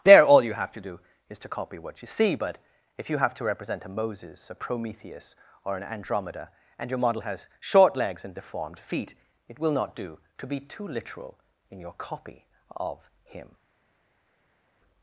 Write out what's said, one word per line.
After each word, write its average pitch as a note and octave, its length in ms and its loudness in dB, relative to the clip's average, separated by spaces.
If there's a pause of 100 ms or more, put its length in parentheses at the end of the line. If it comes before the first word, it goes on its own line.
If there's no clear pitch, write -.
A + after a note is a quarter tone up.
There F#3+ 220 12
all C#3 180 8
you A2+ 100 -4
have G2+ 200 -6
to A2 80 -14
do F2+ 180 -12 (300)
is G#2 100 -14
to - 80 -14
copy G2 300 -8
what E2 240 -14
you A#2 60 -16
see, G#3 280 2
but G2+ 240 -4 (400)
if - 120 -10
you D3+ 80 -2
have C3 180 2
to - 80 -10
represent G#2 420 -4
a G2 40 -10
Moses, G2 600 -8
a - 60 -12
Prometheus, G#2+ 800 -10 (300)
or G2 120 -4
an F#2+ 60 -8
Andromeda, F#2 680 -6 (300)
and C3 100 -8
your B2+ 80 -4
model A#2 240 0
has G2 280 -8 (100)
short F#3+ 380 6
legs G#2 260 -4
and F#2+ 100 -12
deformed F2 460 -10
feet, - 360 -8 (340)
it B2 100 -18
will D#3 140 0
not A#2 220 -2
do F2 240 -10 (180)
to C3+ 100 -10
be C#3 120 -4
too E3 280 -12
literal A2 500 -10 (340)
in G2 80 -16
your E3+ 140 -12
copy - 520 -14 (320)
of D#2 220 -6 (240)
him. - 260 -16 (1500)